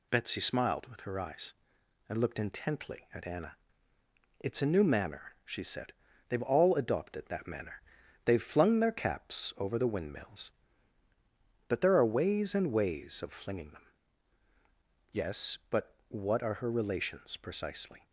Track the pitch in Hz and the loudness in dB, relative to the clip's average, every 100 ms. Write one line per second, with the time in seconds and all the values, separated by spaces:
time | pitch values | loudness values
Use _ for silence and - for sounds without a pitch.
0 | _ 120 - - - 127 120 71 - 113 | _ -2 0 -2 0 2 0 -2 -6 -14
1 | - 95 85 - - _ _ _ _ _ | -8 -6 -6 -8 -14 _ _ _ _ _
2 | - 110 117 - 107 - - 147 - - | -6 0 0 0 -4 -2 -4 -4 -6 -12
3 | _ 87 87 87 80 - _ _ _ _ | _ -10 -6 -6 -8 -14 _ _ _ _
4 | _ _ _ _ - - 143 180 202 110 | _ _ _ _ -6 -2 2 4 6 4
5 | 90 71 - _ - - 87 - - - | 0 -6 -16 _ -10 -8 -6 -8 -10 -18
6 | _ _ _ 123 123 143 180 165 120 95 | _ _ _ -4 2 6 6 4 2 -2
7 | - 78 - 85 - 78 - - - - | -2 -12 -8 -8 -6 -10 -10 -16 -20 -20
8 | - _ - 120 - 151 185 226 226 220 | -20 _ 4 4 4 4 6 6 2 0
9 | 101 69 _ - - - 98 113 123 104 | -4 -4 _ -6 -6 -4 -2 2 2 2
10 | 78 71 - - - _ _ _ _ _ | -4 -10 -14 -14 -14 _ _ _ _ _
11 | _ _ _ _ _ _ _ 117 185 185 | _ _ _ _ _ _ _ 2 6 6
12 | 113 113 180 208 202 202 180 110 98 76 | 6 4 2 0 0 0 2 2 0 -2
13 | 85 - 78 - - 98 80 - _ _ | -6 -6 -6 -10 -8 -8 -10 -16 _ _
14 | _ _ _ _ _ _ _ _ _ _ | _ _ _ _ _ _ _ _ _ _
15 | _ 107 85 101 - - _ 110 - _ | _ -4 -4 -2 -4 -6 _ -2 -2 _
16 | _ 110 98 113 113 104 120 117 104 90 | _ -6 0 0 0 -2 -2 0 0 -2
17 | - - - - - - 78 - - - | -4 -6 -12 -10 -4 -2 -2 -6 -10 -14
18 | _ | _